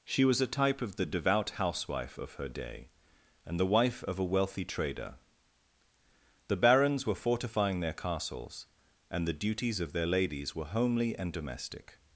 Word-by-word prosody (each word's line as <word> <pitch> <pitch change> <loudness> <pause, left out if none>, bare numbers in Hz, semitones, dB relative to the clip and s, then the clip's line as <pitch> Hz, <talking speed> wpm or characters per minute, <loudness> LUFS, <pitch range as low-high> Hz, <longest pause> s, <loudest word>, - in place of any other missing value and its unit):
She 135 - +3
was 130 0 +5
a 130 - +3
type 140 0 +2
of 105 -6 -4
the - - 0
devout - - +1
housewife - - -3
of - - -9
her 70 - -7
day, 60 - -10 0.6
and 85 +2 -4
the 95 - +4
wife 120 +4 +3
of 95 - -4
a 95 - 0
wealthy 95 0 0
trader. - - -4 1.3
The 100 - +1
barons 135 +6 +6
were - - +1
fortifying 110 -6 0
their 80 -2 -2
castles, - - -6 0.4
and 85 0 -2
the 85 - +1
duties 110 +6 -1
of 85 -4 -4
their 85 -1 0
ladies 85 -7 0
were 80 -1 -4
homely 120 +5 +1
and 90 -2 -4
domestic. 75 -7 -8
95 Hz, 170 wpm, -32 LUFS, 85-120 Hz, 1.3 s, barons